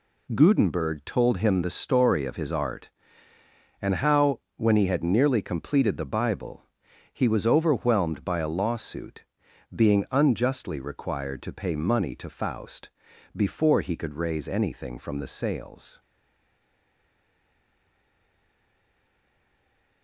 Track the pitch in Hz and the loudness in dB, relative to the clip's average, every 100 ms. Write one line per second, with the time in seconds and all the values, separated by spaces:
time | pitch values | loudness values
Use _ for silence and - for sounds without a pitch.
0 | _ _ - 113 170 180 98 87 80 78 | _ _ -6 4 6 6 2 2 -2 -4
1 | - - 120 95 104 92 87 - - 127 | -4 0 2 2 2 2 0 -6 -2 2
2 | 123 85 65 73 71 78 69 55 - _ | 2 2 -2 -4 -4 -2 -4 -6 -16 _
3 | _ _ _ _ _ _ _ _ 98 90 | _ _ _ _ _ _ _ _ -2 0
4 | 147 147 143 135 _ - 113 107 92 90 | 2 2 2 0 _ -2 2 4 4 0
5 | 85 104 143 123 - 85 - 143 117 78 | 2 2 4 2 -2 -6 0 2 2 0
6 | 71 110 120 80 58 53 _ _ _ - | -4 -2 -2 -2 -6 -14 _ _ _ -20
7 | _ - 120 107 104 147 160 127 123 110 | _ 0 2 4 4 4 2 2 2 2
8 | 82 73 73 87 78 82 107 120 - 71 | 2 -2 -2 -2 -2 -2 -2 -4 -8 -10
9 | 55 - _ _ _ _ _ - 110 101 | -12 -16 _ _ _ _ _ 2 4 4
10 | - 131 151 113 123 131 - 73 67 71 | 2 2 2 2 0 -2 -6 -6 -6 -8
11 | - 71 69 69 - 71 95 76 82 120 | -6 -4 -4 -6 -8 -6 -4 -2 0 0
12 | 78 60 80 - 98 58 55 - - _ | -2 -6 -12 -6 -6 -6 -12 -14 -18 _
13 | _ - - - 98 - 156 123 82 82 | _ -20 -18 -2 -2 0 2 2 0 -4
14 | 80 73 85 80 76 98 98 - 65 62 | -6 -4 -2 -2 -2 -2 -2 -4 -10 -10
15 | - 71 67 - 113 80 55 53 - - | -8 -6 -6 -6 -6 -6 -10 -18 -20 -20
16 | _ _ _ _ _ _ _ _ _ _ | _ _ _ _ _ _ _ _ _ _
17 | _ _ _ _ _ _ _ _ _ _ | _ _ _ _ _ _ _ _ _ _
18 | _ _ _ _ _ _ _ _ _ _ | _ _ _ _ _ _ _ _ _ _
19 | _ _ _ _ _ _ _ _ _ _ | _ _ _ _ _ _ _ _ _ _